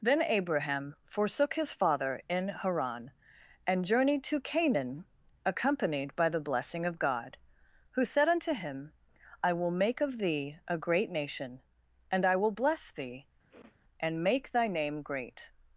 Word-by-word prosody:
Then 280 +8 +5
Abraham 150 - 0
forsook 210 +8 +2
his 315 -2 +1
father 135 -3 +1
in 180 +2 -1
Haran, 135 -11 -3 0.6
and 185 0 +2
journeyed 265 +7 +4
to 295 +1 -1
Canaan, 200 - 0 0.4
accompanied 190 - 0
by 165 -1 +4
the 165 0 -2
blessing 150 +5 -2
of 175 -1 -3
God, - - -1 0.5
who 255 - +2
said 290 +5 +5
unto 335 -2 +2
him, 145 - -8 0.5
"I - - +5
will 175 0 0
make 200 +9 +1
of 285 -4 0
thee 155 -7 -2
a 175 -1 -1
great 175 +6 +1
nation, 140 -5 -5 0.5
and 190 0 +2
I 185 0 +5
will 215 +3 +2
bless 280 +10 0
thee, 130 -1 -10 0.7
and 160 +1 -2
make 260 +9 +2
thy 235 -2 +3
name 150 -6 -2
great." 135 -4 -8
175 Hz, 150 wpm, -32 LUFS, 145-240 Hz, 0.7 s, Then